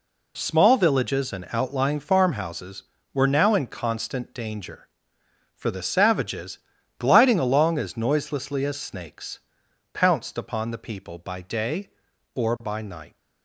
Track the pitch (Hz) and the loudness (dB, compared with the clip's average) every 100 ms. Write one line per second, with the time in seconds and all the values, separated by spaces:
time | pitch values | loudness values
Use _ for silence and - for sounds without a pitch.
0 | _ _ _ - - 160 202 254 165 135 | _ _ _ -10 0 4 6 6 4 2
1 | 117 135 131 92 - 113 - 135 139 147 | 0 -2 -2 -8 -4 -4 -2 -2 0 -2
2 | - 190 185 110 87 85 92 95 _ _ | 2 2 4 0 -6 -8 -12 -14 _ _
3 | _ 135 135 143 196 208 127 - 117 113 | _ 2 2 4 4 2 -2 -4 -2 -2
4 | - 131 120 - 110 107 92 - - _ | -4 -6 -6 -8 -6 -6 -8 -14 -20 _
5 | _ _ _ _ _ _ 120 92 - - | _ _ _ _ _ _ -4 -4 -2 2
6 | 214 190 120 92 - - _ _ _ _ | 2 2 -2 -6 -10 -14 _ _ _ _
7 | 120 180 262 202 131 139 160 165 98 - | 6 6 6 4 4 4 4 2 -2 -2
8 | 117 151 143 139 - 143 139 143 - 95 | 0 0 -2 -6 -4 -4 -4 -6 -8 -10
9 | 82 - - - _ _ _ _ _ - | -10 -12 -14 -14 _ _ _ _ _ 0
10 | 180 143 - - 107 113 113 113 - 101 | 2 2 -2 -8 -6 -4 -4 -6 -8 -10
11 | - 85 92 92 92 110 113 170 202 _ | -10 -12 -8 -10 -6 -4 -4 -6 -10 _
12 | _ _ _ - 113 117 117 107 107 85 | _ _ _ -2 0 0 -4 -6 -8 -12
13 | 78 _ _ _ | -14 _ _ _